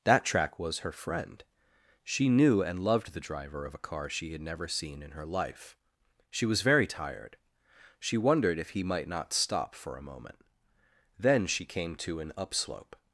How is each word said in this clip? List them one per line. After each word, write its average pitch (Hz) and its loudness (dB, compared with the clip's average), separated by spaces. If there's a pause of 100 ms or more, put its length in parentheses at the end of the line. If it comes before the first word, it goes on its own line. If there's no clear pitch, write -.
That 123 6
track 80 0
was 82 -4
her 85 -6
friend; - -6 (600)
she - 2
knew 123 8
and 90 -2
loved 107 2
the 85 -6
driver 71 -6
of 69 -8
a 73 -12
car 73 -6
she 80 -6
had 78 -8
never 80 -6
seen 73 -6
in 73 -14
her 76 -8
life. 82 -4 (540)
She - 0
was 110 2
very 131 6
tired. 69 -10 (640)
She - -2
wondered 113 4
if 80 -6
he 95 -4
might 90 -2
not 87 -6
stop - 0
for 65 -10
a 67 -12
moment. 69 -14 (800)
Then 120 4
she 90 -4
came 85 -4
to 82 -6
an 78 -8
upslope. - -6 (180)